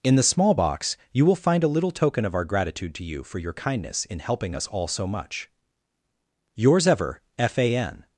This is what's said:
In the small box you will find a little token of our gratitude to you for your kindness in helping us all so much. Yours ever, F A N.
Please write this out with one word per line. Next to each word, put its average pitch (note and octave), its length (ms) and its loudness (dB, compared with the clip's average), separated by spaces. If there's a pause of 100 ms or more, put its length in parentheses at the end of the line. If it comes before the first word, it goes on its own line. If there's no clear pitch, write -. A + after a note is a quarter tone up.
In C3 120 6
the C3 80 4
small F#3+ 320 2
box D#2 440 0 (160)
you C3+ 120 4
will F#3 100 6
find E3+ 300 2
a D3 100 2
little F3 160 0
token C#3 340 0
of F#2 100 -4
our F2+ 100 0
gratitude F2 500 -2
to - 80 -10
you D2+ 220 -8
for - 140 -10
your E2+ 140 -6
kindness - 520 -6
in F2 160 -8
helping G2+ 340 -4
us - 140 -6
all F2+ 180 -4
so F#2+ 200 -6
much. - 440 -8 (1040)
Yours D#3 320 4
ever, F#2+ 340 0 (160)
F A#2+ 220 0
A A#2+ 160 2
N. A#2 300 -4 (120)